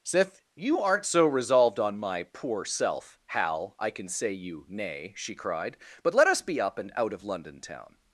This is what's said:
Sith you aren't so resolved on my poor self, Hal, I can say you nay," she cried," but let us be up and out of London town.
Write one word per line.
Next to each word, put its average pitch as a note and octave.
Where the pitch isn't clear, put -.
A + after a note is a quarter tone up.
Sith F#3
you C4+
aren't G3+
so E3+
resolved B2+
on G#2
my F#2
poor G#2+
self, -
Hal, F2
I A2
can G2
say G#2
you F2+
nay," F#2
she -
cried," F2+
but E3+
let D4
us F#4+
be D3+
up G2
and G2+
out A2
of F#2
London D#2
town. G#1